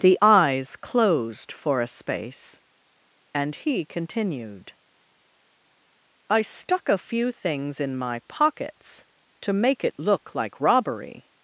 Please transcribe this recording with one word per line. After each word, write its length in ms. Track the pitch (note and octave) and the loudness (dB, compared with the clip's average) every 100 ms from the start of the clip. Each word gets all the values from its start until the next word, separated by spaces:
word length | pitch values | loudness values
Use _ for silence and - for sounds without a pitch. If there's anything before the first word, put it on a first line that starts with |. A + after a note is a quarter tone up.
The 160 | F#3 - | 6 6
eyes 560 | G#3+ G#3 D3+ C3+ C3 - | 8 8 6 0 -4 -12
closed 720 | - B3 A3 D#3 A2+ G#2+ - | -4 2 4 2 0 -8 -16
for 300 | - D#3 C3 | -6 -2 0
a 80 | A#2+ | -2
space, 760 | - - F#2+ G#2+ - - - _ _ _ _ _ _ _ | -6 -6 -6 -8 -14 -20 -20 _ _ _ _ _ _ _
and 220 | D3 C#3+ | -4 -4
he 320 | D3+ D#4 A#3 D#3 | -4 -4 -4 -4
continued: 880 | F3 E3 A#3 G#3 C3+ A2+ G2+ - _ _ _ _ _ _ _ _ _ _ _ _ _ _ _ _ | -6 -6 -4 -4 -4 -8 -14 -18 _ _ _ _ _ _ _ _ _ _ _ _ _ _ _ _
"I 140 | A3 | 0
stuck 480 | A3 - - F4+ - | 0 -8 -4 -2 0
a 80 | G3 | -2
few 340 | - A#3 B3 | -2 -2 -2
things 480 | - F3 C#3+ C#3 C#3 | -2 -4 -4 -6 -4
in 180 | C#3 C3 | -4 -4
my 220 | B2+ A#2 - | -4 -6 -10
pockets 760 | - D4+ - - _ - - _ _ _ _ | 0 0 0 -10 _ -20 -20 _ _ _ _
to 120 | - | -2
make 320 | G3 A#3+ C#4 | 0 2 2
it 120 | - - | -2 -2
look 380 | E3 G3+ - | 0 0 -2
like 240 | C#3+ A2 - | -6 -6 0
robbery. 720 | D3 B3 F3+ A2 - - _ _ | 2 2 0 -6 -10 -16 _ _